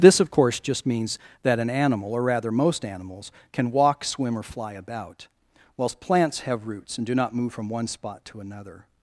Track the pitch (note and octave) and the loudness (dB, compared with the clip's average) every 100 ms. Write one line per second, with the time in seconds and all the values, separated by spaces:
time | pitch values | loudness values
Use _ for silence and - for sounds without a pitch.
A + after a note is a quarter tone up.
0 | F#3+ - E3+ - B2 - - B2 C3+ A#2 | 10 8 2 4 4 2 -4 -2 -2 -2
1 | A2 - - _ C3 A#2 A#2 C3 C#3+ A2 | -4 -8 -14 _ 0 0 0 0 2 0
2 | G2 A#2+ B2 A#2+ A2 A2+ D#3+ D#3+ G#2+ F#2 | -2 -2 0 0 0 2 0 0 -8 -10
3 | F#2 F#2 - - _ - B2 C3 C#3+ C#3 | -12 -14 -18 -20 _ -4 0 4 4 2
4 | - - B2 A2+ G#2 - G#2+ G2 F#2+ A#2 | -6 -4 -4 -4 -8 -10 -10 -12 -10 -10
5 | F2 - - _ _ _ _ - B2+ - | -12 -16 -20 _ _ _ _ -4 -4 -4
6 | - F3+ D#3+ - - A#2+ A2 G2+ - - | 0 2 2 -2 -6 -6 -6 -12 -10 -8
7 | A2+ B2+ B2 A#2+ B2 - G#2+ A#2 A2+ - | -2 0 0 -2 -6 -6 -8 -6 -8 -8
8 | G#2+ G2 - A2 G2 G#2 G2 G2 _ _ | -12 -14 -18 -16 -14 -14 -16 -20 _ _